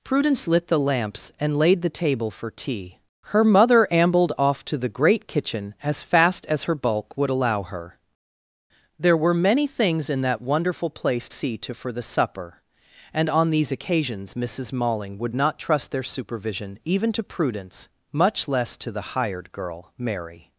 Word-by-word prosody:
Prudence 280 -4 +1
lit 170 +1 +3
the 165 - +3
lamps 120 -7 -2
and 150 0 0
laid 170 +4 +5
the 175 - 0
table 135 -9 -1
for 115 +3 -9
tea. 100 -10 -7 0.2
Her 215 +1 +3
mother 225 +2 +7
ambled 175 -1 +4
off 140 -1 +1
to 150 - -3
the 125 -1 -3
great 155 - +3
kitchen 105 -9 -3
as 150 -1 -2
fast 170 +1 +4
as 155 -2 -1
her 165 - 0
bulk 110 -6 -2
would 140 0 0
allow 120 -6 +1
her. 85 -2 -11 1.0
There 175 -1 +5
were 170 +2 +3
many 205 +12 +3
things 175 - 0
in 135 -3 -1
that 125 -3 0
wonderful 165 +6 -1
place 125 -4 -3
see 125 -7 -5
to 120 +3 -7
for 125 +2 -7
the 120 +1 -6
supper, 90 -5 -3 0.5
and 160 +1 +1
on 160 +1 +3
these 155 -3 +1
occasions 125 - -2
Missus 120 0 -5
Malling 110 -6 -2
would 120 +1 -4
not 145 +4 +1
trust 150 -5 -1
their 130 -1 -3
supervision 110 -5 -6
even 195 +6 +1
to 225 +1 -2
Prudence, 105 - -5 0.2
much 175 +3 +2
less 125 -4 -1
to 115 - -6
the 105 -2 -8
hired 100 -9 -3
girl, 85 +1 -9
Mary. 85 -8 -6
135 Hz, 175 wpm, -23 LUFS, 110-170 Hz, 1.0 s, mother